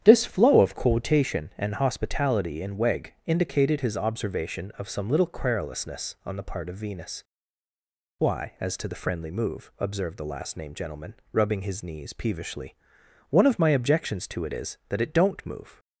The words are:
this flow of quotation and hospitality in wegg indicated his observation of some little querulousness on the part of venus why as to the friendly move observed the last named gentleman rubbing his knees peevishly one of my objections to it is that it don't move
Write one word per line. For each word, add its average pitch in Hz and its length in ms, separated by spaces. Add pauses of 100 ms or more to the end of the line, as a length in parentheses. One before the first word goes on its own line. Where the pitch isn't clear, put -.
this 233 220
flow 214 360
of 95 120
quotation 117 840
and 104 160
hospitality 107 880
in 101 120
wegg 101 380 (140)
indicated 156 540
his 110 160
observation 95 800
of 98 100
some 101 220
little 170 160
querulousness 78 880 (100)
on 95 120
the 98 60
part 87 260
of 90 60
venus 101 480 (920)
why 95 420
as - 180
to - 100
the 87 100
friendly 82 320
move 98 480
observed 101 400
the 76 80
last 73 320
named 73 180
gentleman 78 380 (180)
rubbing 107 300
his 95 220
knees 78 300
peevishly 82 600 (560)
one 190 160
of 269 140
my 165 100
objections 135 600
to - 140
it 76 100
is 62 260 (100)
that 101 120
it 120 120
don't - 320
move - 380 (160)